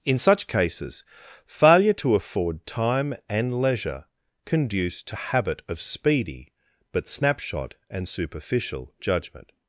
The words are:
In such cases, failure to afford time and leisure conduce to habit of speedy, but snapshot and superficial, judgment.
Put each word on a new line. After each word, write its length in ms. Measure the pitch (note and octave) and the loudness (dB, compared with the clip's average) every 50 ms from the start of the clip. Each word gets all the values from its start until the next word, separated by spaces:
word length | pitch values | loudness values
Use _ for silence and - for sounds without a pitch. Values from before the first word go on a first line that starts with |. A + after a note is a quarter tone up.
| _ | _
In 140 | C#3+ C3 | 0 0
such 320 | B2+ - F#3+ - - - | 4 6 4 4 4 2
cases, 560 | - - G#2+ F2+ E2+ - - D2 B1 - - - _ - - - - - - _ | -2 0 0 0 0 -2 -6 -10 -10 -10 -12 -16 _ -20 -20 -20 -20 -20 -20 _
failure 480 | _ - - D3+ D#3 E3+ F#3 G3+ G#3+ G3+ | _ 0 6 8 8 8 8 6 4 2
to 200 | - - C3+ A2 | 2 2 2 2
afford 500 | G2 - - - G2+ F2 E2+ E2 D#2+ _ | 2 2 -2 -2 -2 0 0 -2 -4 _
time 500 | - - A#2+ A2+ A#2 B2 C3+ C#3 D3 B2+ - _ - | -6 -2 0 0 0 0 0 -2 -4 -6 -8 _ -4
and 320 | G#2 G#2+ A#2 B2 B2 B2 | -2 -2 0 0 0 0
leisure 440 | C3 C3+ B2+ G#2+ - D#2 C2+ C#2 C#2 _ _ _ _ _ _ _ _ | 0 0 0 0 -4 -6 -6 -8 -12 _ _ _ _ _ _ _ _
conduce 580 | - - D#3+ D3 A2+ G#2 F#2+ F2+ F2 - - - | -2 0 0 0 0 0 0 0 -2 -4 -8 -10
to 140 | - - | -10 -10
habit 460 | - - - - B2+ G#2 F2+ D2+ - _ | -10 -6 -2 0 0 0 0 -4 -6 _
of 140 | - E2+ - | -10 -6 -4
speedy, 720 | - - - - - D3 D3+ C#3 G#2+ F2 C2+ B1+ B1+ _ _ _ _ _ _ _ _ _ - | -4 -4 -4 0 2 2 2 2 -2 -4 -10 -12 -16 _ _ _ _ _ _ _ _ _ -4
but 140 | F2+ - | -4 -2
snapshot 680 | - - - C#3+ C#3+ C#3+ - - - - D#2 C2 - - _ _ _ | -2 -2 0 0 0 0 -2 -6 -6 -6 -6 -6 -8 -12 _ _ _
and 180 | - F#2+ F#2 | -8 -6 -4
superficial, 880 | - - - E2+ D2+ - D#2+ - - B2 B2 - - - C2 B1+ B1 _ _ | -4 -2 -2 -4 -6 -6 -12 -6 -2 -2 -2 -2 -4 -8 -8 -10 -14 _ _
judgment. 520 | - G#2 F#2 F2 - - _ - - _ _ _ _ | -2 -2 -2 -2 -2 -8 _ -20 -20 _ _ _ _